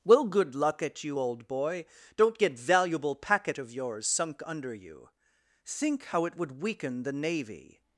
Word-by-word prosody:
"Well, 235 - +9
good 195 - +1
luck 150 +2 +1
at 155 -2 -4
you, 145 -2 -4
old 120 -3 -3
boy! 155 +6 -3 0.3
Don't 225 +1 +5
get 200 - +3
valuable 160 +1 +3
packet 205 -3 +1
of 130 -4 -9
yours 120 -4 -5
sunk 165 0 +1
under 150 -7 -7
you. 100 -4 -17 0.6
Think 290 -2 -2
how 170 -1 0
it 170 - -6
would 145 -6 -6
weaken 150 - -4
the 140 - -4
navy. 145 -6 -5
150 Hz, 175 wpm, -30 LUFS, 130-180 Hz, 0.6 s, Well